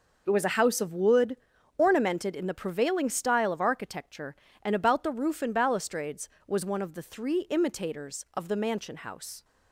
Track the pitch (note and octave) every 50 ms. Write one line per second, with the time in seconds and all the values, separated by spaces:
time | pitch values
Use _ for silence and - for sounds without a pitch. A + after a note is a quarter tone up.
0 | _ _ _ _ _ F3+ G3+ G3+ F3 F3+ - A3 A3+ B3 A#3 - G#3+ E3+ E3 F3
1 | F#3+ G#3 A#3+ B3 B3 A3+ B3+ _ _ _ _ _ _ _ _ - D#4 F#4 F#4+ D4+
2 | A3+ F#3 F3 F3 - G3 E3+ C#3 F#3 F#3 F#3+ - - F#3+ F3 F#3 A#3+ D#4+ F#4+ F4+
3 | C#4+ A#3+ - - - B3+ A#3+ A#3 A3+ G3 E3+ D#3 F3+ A3+ C4 - G3+ - - E3
4 | - _ - - D3+ C3+ D3+ _ _ _ _ _ _ G#3 G#3 G3+ F3 A#3 B3+ D4
5 | - D#4+ C4 A3 C4+ D#4+ D4+ - D#4 A#3+ G#3+ A3+ A#3+ C4 A#3+ F#3+ - - - D#3+
6 | D3 D3+ C#3+ - - - _ _ _ - G3 G3 F3 G3 G3 G3 G3 E3+ D#3 F3
7 | D#3+ - - - A3+ C4+ D#4+ F4+ - _ D4+ D#4+ F4 C4+ - - F#3+ D#3+ D3 D3
8 | C#3+ C#3 - - - _ _ F#3+ E3+ E3+ G#3 G3+ G#3+ A3+ A3+ G3+ - - - D#3+
9 | - A2+ F#2 - - - - - _ _ _ _ _ _